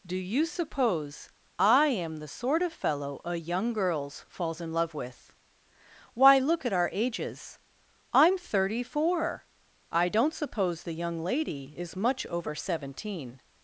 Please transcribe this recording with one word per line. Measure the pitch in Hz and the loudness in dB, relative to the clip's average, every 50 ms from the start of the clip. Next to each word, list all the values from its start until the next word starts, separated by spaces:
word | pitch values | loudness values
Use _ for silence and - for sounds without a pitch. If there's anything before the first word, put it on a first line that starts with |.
| _ | _
Do | 156 180 | -6 -6
you | 185 185 180 208 269 320 | -4 -4 -2 0 0 0
suppose | 320 - - 339 - - 277 262 233 185 160 147 143 147 - - - _ _ _ _ _ - | 0 -2 -4 -4 -4 0 0 2 2 2 0 -2 -6 -10 -14 -18 -20 _ _ _ _ _ 2
I | 185 208 233 277 302 | 4 6 6 6 4
am | 302 254 196 170 160 160 | 4 2 0 -2 -4 -4
the | 151 151 | -6 -8
sort | 147 - - - 247 294 330 359 | -10 -8 -4 -2 0 2 2 0
of | 339 - | -2 -2
fellow | - - 165 147 143 143 143 143 - - | 0 0 0 0 0 -2 -6 -6 -6 -4
a | 170 175 | -4 -4
young | 170 160 156 175 185 214 240 | -4 -2 -2 -2 0 0 0
girls | 226 214 190 180 170 151 143 143 - - - | 0 2 2 2 2 0 -2 -4 -8 -14 -18
falls | _ - - 175 165 165 - | _ -6 -4 -2 -2 -2 -4
in | 170 165 160 | -6 -2 0
love | 165 165 165 - | 0 0 0 -2
with? | 151 123 127 - - - - _ _ _ _ _ _ _ _ _ _ - - - - - - _ | -6 -6 -6 -8 -16 -20 -20 _ _ _ _ _ _ _ _ _ _ -20 -20 -20 -20 -20 -16 _
Why, | 226 262 269 277 269 | 6 8 8 8 8
look | 262 285 339 330 - | 4 2 0 0 0
at | 240 202 | 0 0
our | 180 175 - | 2 0 0
ages! | - 196 233 254 220 - 156 117 123 - - - - _ _ _ _ _ _ _ _ _ _ _ | 0 0 -2 0 0 -2 -4 -6 -6 -8 -14 -18 -18 _ _ _ _ _ _ _ _ _ _ _
I'm | - 262 302 359 392 | 4 6 6 6 4
thirty | 359 - - - 196 190 190 220 240 240 | 0 -4 0 0 2 2 2 0 -4 -4
four: | - - 294 311 339 359 330 208 135 90 - _ _ _ _ _ _ _ _ _ _ | -2 -2 0 2 2 2 0 0 -2 -4 -6 _ _ _ _ _ _ _ _ _ _
I | - 170 180 180 | 0 0 0 2
don't | 180 214 254 320 - | 4 2 2 2 0
suppose | - 302 262 - 226 190 180 170 160 - | -2 -6 -4 0 0 0 0 0 -4 -6
the | 175 160 | -8 -6
young | 160 170 170 170 165 160 | -4 -4 -4 -4 -2 -2
lady | 175 240 302 311 208 151 139 135 139 156 | -2 -2 -2 -2 -4 -4 -6 -8 -10 -8
is | - 175 170 - | -8 -8 -8 -4
much | 185 208 247 269 - - | -2 0 0 0 -2 -6
over | - 180 175 165 - 151 | -4 -4 -4 -4 -4 -8
seventeen. | - - - 170 156 147 139 135 - - 214 202 170 135 120 127 127 _ _ _ _ | -6 -4 -4 -4 -4 -4 -8 -10 -8 -8 -6 -6 -6 -8 -10 -12 -16 _ _ _ _